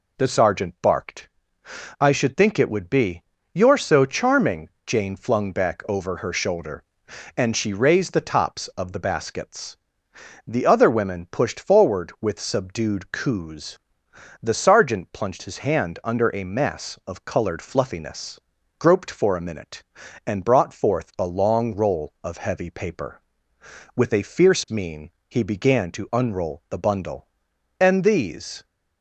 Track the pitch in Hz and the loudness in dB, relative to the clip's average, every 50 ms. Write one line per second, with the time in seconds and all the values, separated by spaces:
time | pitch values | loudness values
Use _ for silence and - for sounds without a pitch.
0 | _ _ _ - 135 127 - - 117 107 98 - 95 87 - _ - 107 82 67 | _ _ _ -2 -2 0 4 4 4 4 4 0 -4 -6 -8 _ 2 2 2 2
1 | - - _ - - _ _ _ _ _ _ _ _ - - - - - - _ | -2 -8 _ -20 -20 _ _ _ _ _ _ _ _ -20 -18 -18 -18 -18 -2 _
2 | 143 143 143 - - 131 - - 196 220 214 - 123 - 107 104 90 - 139 135 | 2 4 4 4 0 -2 2 2 2 2 4 2 0 0 0 -6 -4 0 0 0
3 | 117 92 87 87 _ _ _ _ _ _ _ 165 220 262 285 247 - - 160 139 | 0 0 -4 -8 _ _ _ _ _ _ _ 4 4 4 4 4 4 4 4 4
4 | 135 131 - - - 254 269 285 202 123 92 78 78 - _ _ _ - - 113 | 4 2 0 0 0 2 2 4 2 0 -2 -4 -10 -16 _ _ _ -2 -2 0
5 | 98 98 98 - - - 120 104 104 98 90 98 95 87 80 - - - 101 98 | 0 -2 -6 -6 0 0 2 2 2 -2 -2 0 -2 -2 -2 -6 -6 -4 -4 -4
6 | 85 92 90 87 - 90 87 - - 104 90 85 82 78 71 - _ _ _ _ | -4 -6 -6 -6 -6 -6 -6 -4 -2 -2 -4 -4 -8 -12 -12 -14 _ _ _ _
7 | _ - - - - - _ - 127 113 110 - - 107 101 98 123 143 170 190 | _ -20 -20 -20 -20 -8 _ -2 -2 0 -2 -2 -4 -4 -2 2 4 4 4 4
8 | 175 - - 165 - - - 127 87 - _ - - - _ - 95 92 90 95 | 2 0 -4 -4 -4 0 0 0 0 0 _ -10 -14 -12 _ -8 -8 -8 -8 -6
9 | - 101 87 78 - - _ 90 - _ - - - - - _ _ _ _ _ | -4 -4 -4 -4 -8 -8 _ -12 -12 _ -16 -16 -16 -16 -18 _ _ _ _ _
10 | _ _ _ - - - - - _ - 110 123 117 147 214 226 262 175 117 110 | _ _ _ -20 -20 -20 -20 -20 _ -6 -4 0 4 4 6 6 6 4 4 2
11 | 101 95 90 87 87 _ - - 127 110 - - - - 185 214 202 139 104 92 | 0 -2 -4 -8 -10 _ -2 -2 -2 -2 -2 -10 0 4 6 6 6 6 2 -2
12 | 87 - - _ - 107 101 - - - - 107 95 92 _ 117 113 107 101 98 | -4 -8 -12 _ -4 -4 -4 -4 -8 -4 -4 -4 -4 -4 _ -2 -2 0 -2 -4
13 | - _ - - - 147 120 95 85 80 78 76 - - - _ _ _ _ _ | -6 _ -10 -4 -2 -2 -2 -2 -4 -8 -12 -14 -14 -16 -16 _ _ _ _ _
14 | _ _ _ - - - - _ - 113 110 - - 190 196 233 202 127 117 92 | _ _ _ -20 -20 -20 -20 _ -4 -4 -2 2 6 6 6 6 6 4 0 -6
15 | 82 _ - - 110 95 87 - - 98 - - - 135 156 147 107 85 85 - | -6 _ -10 -8 -8 -8 -8 -10 -14 -14 -14 -6 -4 -2 0 0 -2 -4 -6 -8
16 | - 113 117 117 117 113 - 101 95 92 95 123 143 101 80 - - - - _ | -6 -4 -2 0 0 0 0 -4 -8 -6 -4 -2 -2 -2 -4 -8 -14 -14 -16 _
17 | _ - 95 - _ - - 131 113 95 82 82 - - - 135 123 127 - 82 | _ -14 -14 -12 _ -2 -2 0 0 0 -4 -6 -10 -2 -2 -2 -2 0 -6 -10
18 | 78 67 - - - - - - _ _ _ _ _ _ _ _ - 165 175 175 | -10 -12 -14 -14 -14 -16 -16 -20 _ _ _ _ _ _ _ _ 4 4 4 4
19 | - - - - - 104 92 85 87 87 80 73 - _ - - _ _ _ - | 0 -16 -6 -2 -2 0 0 -2 -4 -8 -10 -12 -14 _ -18 -20 _ _ _ -20
20 | - - - - _ - 104 98 90 117 120 143 160 - - _ - 110 92 82 | -20 -20 -20 -12 _ -6 -6 -4 2 4 4 4 4 2 -4 _ 0 0 0 0
21 | - _ _ - 95 90 87 95 98 107 113 117 117 117 104 95 107 104 92 82 | -4 _ _ -6 -6 -4 -2 0 0 2 2 0 0 -2 -2 0 0 0 0 -2
22 | 90 - _ _ - 90 85 - - 107 92 - 87 85 _ - - 87 82 - | -4 -10 _ _ -10 -10 -10 -6 -6 -6 -6 -6 -8 -12 _ -10 -10 -10 -8 -8
23 | 73 60 - _ _ _ _ _ _ _ _ _ _ - - - - _ _ 120 | -10 -10 -12 _ _ _ _ _ _ _ _ _ _ -20 -20 -20 -20 _ _ 0
24 | 120 110 117 104 101 - - - 175 190 175 - - _ 110 107 92 82 78 76 | 0 2 2 -2 -2 -4 2 4 6 6 6 2 -2 _ -6 -6 -6 -8 -10 -12
25 | 78 80 _ _ _ _ - 127 107 92 107 95 - 135 135 120 95 87 - - | -16 -18 _ _ _ _ -4 -2 -2 -2 -4 0 2 2 4 4 0 -4 -8 -10
26 | 98 - - 120 127 117 98 92 85 78 73 - _ _ - 90 - 110 101 98 | -8 -4 -2 -2 -2 -2 -2 -4 -6 -6 -8 -12 _ _ -10 -2 0 0 0 0
27 | 87 80 67 - _ _ _ _ _ _ _ _ _ _ _ _ 185 185 190 190 | -4 -8 -12 -12 _ _ _ _ _ _ _ _ _ _ _ _ 2 4 4 4
28 | 170 208 220 170 110 82 - - - - - - _ _ _ _ _ _ _ _ | 2 2 2 2 -2 -4 -8 -12 -14 -16 -16 -18 _ _ _ _ _ _ _ _